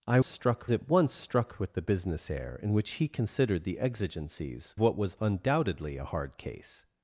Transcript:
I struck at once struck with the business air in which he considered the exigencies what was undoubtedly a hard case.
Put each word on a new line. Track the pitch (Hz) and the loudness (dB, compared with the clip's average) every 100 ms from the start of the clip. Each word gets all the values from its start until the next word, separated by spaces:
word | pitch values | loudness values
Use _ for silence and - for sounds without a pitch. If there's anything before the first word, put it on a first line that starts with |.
| - | 4
I | 127 | 4
struck | 131 - 123 117 - | 4 0 0 0 2
at | 117 - | 0 4
once | 180 147 | 4 4
struck | - - 123 117 - | 0 0 0 0 -4
with | 98 | -4
the | - | -2
business | 82 95 90 80 - | 2 2 2 -4 -4
air | 71 62 64 | -6 -6 -4
in | 104 | 2
which | 107 - | 2 0
he | - 156 | -2 -2
considered | - 110 - 123 90 | 0 -2 2 2 2
the | 85 - | 0 -2
exigencies | 127 113 95 85 76 - 73 60 - - | -2 -2 -4 -4 -8 -8 -8 -8 -12 2
what | 113 | 2
was | - 101 - | 2 -4 0
undoubtedly | 110 98 131 151 127 73 78 67 | 0 0 0 0 0 -2 -6 -6
a | |
hard | 69 82 69 - | -4 -4 -4 -8
case. | 67 - - - _ _ | -12 -12 -14 -16 _ _